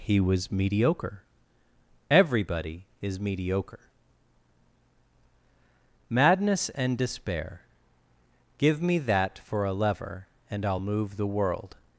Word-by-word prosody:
He 105 -2 +3
was 95 0 +1
mediocre. 100 - 0 0.9
Everybody 95 - +3 0.2
is 95 -2 -4
mediocre. 95 -2 -4 2.2
Madness 185 - +4
and 125 -2 -1
despair! 125 -1 -4 1.0
Give 150 +2 +3
me 175 0 +2
that 100 - 0
for 105 -1 -2
a 100 -1 -1
lever, 100 -1 -3 0.2
and 105 -1 -5
I'll 95 -2 0
move 105 +1 -3
the 105 - -1
world. 100 0 -2
100 Hz, 100 wpm, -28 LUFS, 95-125 Hz, 2.2 s, Madness